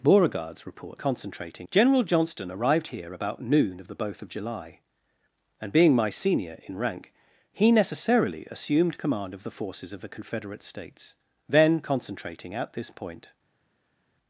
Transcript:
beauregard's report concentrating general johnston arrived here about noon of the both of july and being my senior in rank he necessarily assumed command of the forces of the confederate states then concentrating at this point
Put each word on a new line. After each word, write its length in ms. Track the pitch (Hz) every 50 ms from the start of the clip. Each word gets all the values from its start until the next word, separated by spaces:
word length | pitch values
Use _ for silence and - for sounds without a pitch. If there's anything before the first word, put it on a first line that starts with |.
| -
beauregard's 600 | 139 185 208 185 127 - 87 80 80 85 - -
report 360 | 95 - - - 85 87
concentrating 720 | - - 139 127 - - 101 - - 87 85 - - 90 -
general 320 | - 185 233 269 269 262 220
johnston 480 | 165 175 160 160 165 - - 95 87
arrived 360 | 92 95 113 127 151 165 -
here 260 | - 131 101 85 85 90
about 280 | 87 107 101 - -
noon 380 | 117 113 139 156 123 98 90 90
of 80 | 90
the 80 | 95 101
both 260 | - 110 104 95 -
of 80 | 107 92
july 500 | - 104 101 113 117 95 82 82 80 _ _ _ _ _ _ _ _ _ _ _ _ _ _ _ _ _
and 120 | 110 104
being 240 | 98 156 175 165 135
my 140 | 117 110 107
senior 480 | - - - 196 185 120 92 82 82 - -
in 100 | - 95
rank 340 | 95 120 113 92 - - _ _ _ _ _ _ _ _ _
he 200 | _ - 202 226
necessarily 760 | 233 226 185 - 151 - - - 247 233 156 101 82 80 - -
assumed 460 | - - - - 147 156 180 170 -
command 360 | - - 151 123 104 101 92 98
of 100 | 95 104
the 80 | 117
forces 420 | - - 113 98 90 - - 85 101
of 80 | 90
the 80 | 107 101
confederate 540 | - - 104 - - 110 95 101 104 - -
states 520 | - - 104 87 - _ - - - - _ _ _ _ _ _
then 320 | - 123 151 160 156 165 160
concentrating 760 | - - 143 123 - - 101 - - 90 82 - - 87 95
at 200 | 117 135 - -
this 160 | 131 113 -
point 440 | - - 107 87 82 - - - _ _ _ _ _ _ _ _ _ _ _ _ _ _ _ _ _ _ _